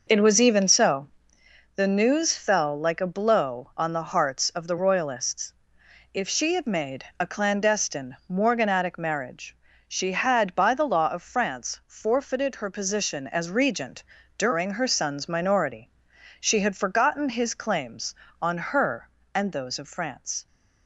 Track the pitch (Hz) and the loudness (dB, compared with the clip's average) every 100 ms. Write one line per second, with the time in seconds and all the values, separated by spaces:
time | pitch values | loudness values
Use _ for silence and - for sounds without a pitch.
0 | - 220 214 202 247 208 190 - 208 135 | 4 4 6 6 6 6 4 6 6 2
1 | 139 _ _ _ _ - _ - 196 196 | -6 _ _ _ _ -20 _ 0 2 4
2 | 226 302 330 - - 185 151 147 165 165 | 4 2 0 -2 2 2 2 0 -2 0
3 | 185 196 214 214 139 123 135 - 165 165 | -4 0 2 4 2 -6 -10 -4 -2 -2
4 | 160 185 143 131 - 175 170 175 190 185 | -2 0 0 0 -4 -4 -4 0 2 2
5 | 147 123 - - - _ _ _ _ - | -2 -4 -6 -8 -12 _ _ _ _ -20
6 | _ - 190 - 311 359 277 180 139 131 | _ -8 -4 -2 0 -2 -2 -4 -4 -10
7 | - _ 175 - 202 202 214 208 - 147 | -14 _ -6 0 0 2 2 2 -2 -6
8 | 131 - - 180 220 233 208 190 180 175 | -10 -16 -6 0 2 4 2 2 0 -4
9 | 165 147 127 123 - _ _ _ _ - | -2 -2 -6 -12 -18 _ _ _ _ -4
10 | 185 185 254 240 202 - 196 254 294 175 | -4 0 2 2 2 2 2 4 2 2
11 | 156 175 - 254 202 127 - - _ - | 2 -2 -4 -2 -2 -4 -10 -12 _ -6
12 | 220 254 262 262 277 - 202 196 190 208 | 0 0 0 -4 -4 -4 -8 -6 -4 -2
13 | 196 151 131 170 170 202 277 175 131 - | -2 -6 -6 -6 -2 0 0 0 -10 -12
14 | - - _ - 214 165 185 202 254 - | -20 -20 _ -2 0 0 -2 -2 -2 0
15 | 156 143 143 170 180 202 147 113 - _ | -2 -4 -4 -2 2 2 0 -4 -20 _
16 | _ _ - - - 220 202 196 196 226 | _ _ -20 -6 0 2 0 -2 -2 2
17 | 269 277 285 233 233 - - 180 123 113 | 2 2 -4 -2 -4 -4 -2 -2 -4 -10
18 | - - - _ 170 170 - 285 185 120 | -12 -12 -20 _ -4 -4 -2 0 0 -2
19 | - _ _ 190 202 147 127 - 139 - | -10 _ _ -4 -2 -4 -6 -10 -10 -6
20 | 160 123 - - - _ _ _ | -6 -8 -10 -10 -12 _ _ _